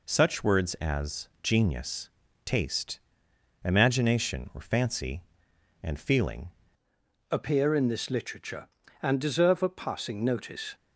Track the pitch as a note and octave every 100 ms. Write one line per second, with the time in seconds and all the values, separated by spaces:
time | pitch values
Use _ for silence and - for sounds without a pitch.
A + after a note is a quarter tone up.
0 | - - C#3 - A2 F#2+ F2+ - D#2+ D2
1 | D2 - - _ - A2+ G#2 B1 - -
2 | - _ _ _ - A#2+ D2+ - - -
3 | _ _ _ _ _ _ F#2+ G2 B2 B2
4 | A#2 A#2 - C2+ - - - A#2+ B2 -
5 | C2 C#2 - _ _ _ _ _ E2 D2
6 | - C3+ D2+ A1+ E2 _ _ _ _ _
7 | _ _ _ D#3 - C#3+ D3 D3+ B2 A2+
8 | - B2 - - - D#2 - _ - _
9 | C#3 C3+ D3 C3 F3 F3+ F#3 - - G#2
10 | - G#2 A#2+ A#2 - - - - _